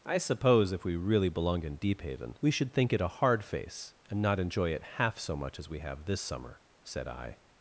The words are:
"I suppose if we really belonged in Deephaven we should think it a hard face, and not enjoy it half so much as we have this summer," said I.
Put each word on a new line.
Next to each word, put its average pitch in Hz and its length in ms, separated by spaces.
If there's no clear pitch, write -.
"I 147 120
suppose 120 540
if 92 120
we 90 120
really 95 340
belonged 85 340
in 73 120
Deephaven 71 680
we 147 100
should 135 220
think 127 180
it 104 100
a 90 60
hard 117 360
face, - 500
and 101 120
not 101 180
enjoy 90 320
it 76 120
half 117 220
so - 160
much 69 240
as 73 100
we 78 100
have 73 260
this 92 160
summer," 64 400
said 62 260
I. 62 300